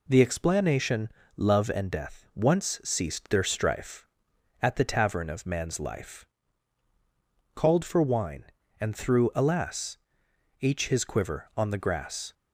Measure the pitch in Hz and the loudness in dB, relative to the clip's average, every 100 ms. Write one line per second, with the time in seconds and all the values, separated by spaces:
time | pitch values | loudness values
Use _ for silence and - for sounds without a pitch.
0 | - 131 123 - 170 190 190 135 - 117 | 6 6 6 2 2 2 2 0 0 -2
1 | 110 _ _ - 101 104 104 - 95 82 | -4 _ _ -2 4 4 4 -2 -2 -6
2 | 71 - _ - 117 185 - - - - | -8 -16 _ 0 2 4 0 -8 -6 -4
3 | 80 - - 101 - - 87 - - - | -4 -6 -2 0 0 0 0 0 -8 -18
4 | _ _ _ _ _ _ 123 - 131 - | _ _ _ _ _ _ -2 0 -2 2
5 | 107 87 82 82 92 85 82 78 69 53 | 0 0 -6 -8 -6 -4 -4 -6 -8 -8
6 | - - - _ _ _ _ _ _ _ | -14 -20 -20 _ _ _ _ _ _ _
7 | _ _ _ _ _ - 156 170 - 175 | _ _ _ _ _ 0 4 4 2 0
8 | 143 117 90 69 - _ _ _ 107 104 | 2 0 -2 -8 -18 _ _ _ -6 -4
9 | - 123 120 127 139 175 80 - - - | 2 4 4 2 0 0 -4 -8 -10 -14
10 | _ _ _ _ _ _ 135 143 - 127 | _ _ _ _ _ _ -2 0 0 -2
11 | - 113 90 71 - - 104 101 98 82 | 0 -2 -2 -6 -6 -4 -2 0 -2 -2
12 | 65 - - _ _ | -6 -12 -12 _ _